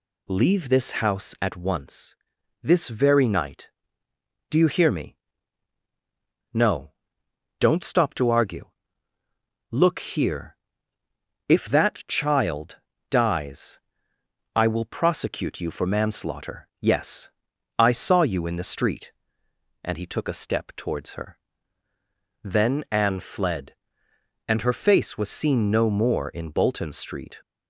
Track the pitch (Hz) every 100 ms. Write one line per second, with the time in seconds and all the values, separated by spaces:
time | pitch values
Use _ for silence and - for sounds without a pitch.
0 | _ _ - 95 143 196 135 131 - -
1 | 107 98 - - 95 92 90 85 69 -
2 | - _ _ _ _ _ 117 170 - 107
3 | 139 143 123 98 71 65 - _ _ _
4 | _ _ _ _ _ 156 160 - 165 87
5 | 71 _ _ _ _ _ _ _ _ _
6 | _ _ _ _ _ 113 117 73 71 _
7 | _ _ _ _ _ _ 117 170 - -
8 | 147 - 123 117 110 82 - _ _ _
9 | _ _ _ _ _ _ _ 120 175 -
10 | - 156 113 71 - _ _ _ _ _
11 | _ _ _ _ - 165 - 143 202 -
12 | - - 147 147 98 76 80 - _ _
13 | _ 127 113 85 71 71 - - _ _
14 | _ _ _ _ _ - 113 110 113 -
15 | 165 160 113 - 85 - 85 - 92 104
16 | 107 104 80 73 - - - _ 107 85
17 | - - - _ _ _ _ - 117 120
18 | - 180 147 92 82 87 87 - 120 64
19 | - _ _ _ _ _ _ _ - 87
20 | 90 - - 85 - 98 - - - 76
21 | - - - - _ _ _ _ _ _
22 | _ _ _ _ 101 104 113 139 - 107
23 | 101 95 - - 92 80 67 _ _ _
24 | _ _ _ _ - 110 113 - - 196
25 | - - 104 - 156 131 104 107 113 101
26 | 120 90 69 - 80 92 110 - 82 -
27 | - 71 65 - _ _